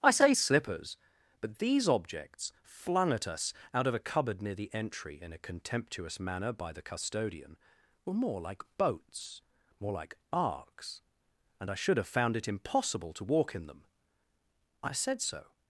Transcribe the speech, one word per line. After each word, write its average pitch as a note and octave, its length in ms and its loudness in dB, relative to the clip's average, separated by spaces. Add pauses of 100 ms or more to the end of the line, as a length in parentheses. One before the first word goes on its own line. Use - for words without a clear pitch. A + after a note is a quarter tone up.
I C4+ 60 12
say C#4 240 8
slippers, G#2+ 640 4 (440)
but G#2+ 180 -6
these B3 300 4
objects, E2+ 640 0 (100)
flung F3 500 0
at A2 140 -2
us - 260 -6 (200)
out B2+ 140 2
of B2 80 2
a - 40 -2
cupboard A2 440 0
near G2+ 100 -2
the G2+ 180 -6
entry G#2 500 -6
in E2+ 120 -12
a E2 60 -14
contemptuous F2+ 800 -6
manner F#2 340 -4
by E2+ 180 -8
the E2 120 -14
custodian, F2 760 -6 (480)
were F3+ 80 -4
more G3+ 260 0
like F2 240 -8 (140)
boats, - 640 -2 (400)
more G2+ 120 -4
like D#2+ 240 -8 (140)
arks, A#2 720 -2 (580)
and F#2+ 120 -4
I G2 60 -2
should F#3 200 2
have G#2 120 0
found A#2+ 280 2
it A2 120 -2
impossible G2+ 680 -2
to - 100 -10
walk C#3+ 320 0
in E2 120 -6
them. C#2+ 180 -18 (960)
I - 80 -2
said C4 300 -2
so. - 240 -4 (240)